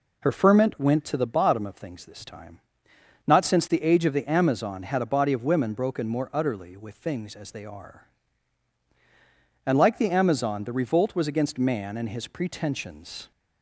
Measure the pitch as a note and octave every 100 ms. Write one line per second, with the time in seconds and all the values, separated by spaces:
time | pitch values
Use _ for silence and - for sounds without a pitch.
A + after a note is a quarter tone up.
0 | _ _ - - F#3+ G#3 G#3+ - C#3 D3+
1 | - C3 A#2+ D#3 F#3 A#2 G2+ - F#2+ F2+
2 | - - - D#2 E2 E2+ _ _ _ _
3 | _ _ - D#3+ - F3+ - E3 D#3 E3+
4 | E3 C#3 - E3 F3 A2+ G#2+ F#2+ F#2 C3+
5 | A2+ C#3 C#3+ B2+ B2 E3+ A2+ G#2+ C3 C3+
6 | A2+ A#2 C3 D3 D#3 G#2 F2 F#2+ G#2+ -
7 | E3+ C3 G#2+ G#2 G2+ G#2+ G#2 G2+ - -
8 | _ _ _ _ _ _ _ _ _ _
9 | _ _ _ _ _ _ - C3+ F#3+ -
10 | G#3 F3+ F#3+ C3+ A2+ G#2 G#2 B2 B2 E3
11 | G#3 F3+ D3 D3 D3 - C3 A2+ G2 A2
12 | A2+ A#2 - - F3 - D#3 C3+ F2+ D2+
13 | - - - _ _ _